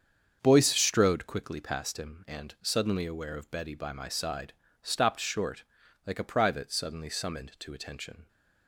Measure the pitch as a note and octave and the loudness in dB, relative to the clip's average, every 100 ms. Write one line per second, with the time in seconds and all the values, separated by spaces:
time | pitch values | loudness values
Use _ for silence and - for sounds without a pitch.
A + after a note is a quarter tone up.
0 | _ _ _ _ C3+ C#3 - - - - | _ _ _ _ 8 8 8 4 2 6
1 | G2 E2 - G2+ - D#2+ - C2+ - - | 6 4 -4 -8 -6 -10 -6 -6 -4 -8
2 | D#2 D#2 - D2+ D2+ - - A2+ G#2+ F#2+ | -12 -14 -14 -12 -12 -8 -2 0 2 0
3 | E2+ E2 D2+ D2 - E2+ E2 D2 D2 C#2 | -2 -4 -6 -8 -8 -8 -6 -8 -8 -8
4 | C2+ - D#2+ C#2 C2+ _ _ _ - - | -6 -4 -4 -6 -10 _ _ _ -6 2
5 | A#2 - - - E2+ - _ _ _ _ | 2 2 -4 -2 -4 -6 _ _ _ _
6 | - G2 - B2 G#2+ D2 A#1+ - D#2+ D#2+ | -8 -6 -2 2 2 2 -6 -6 -6 -8
7 | D#2 - F#2 D2+ C#2+ - - C#2+ - C#2 | -8 -6 -6 -6 -10 -14 -14 -12 -12 -12
8 | - - D#2 _ _ _ | -12 -14 -20 _ _ _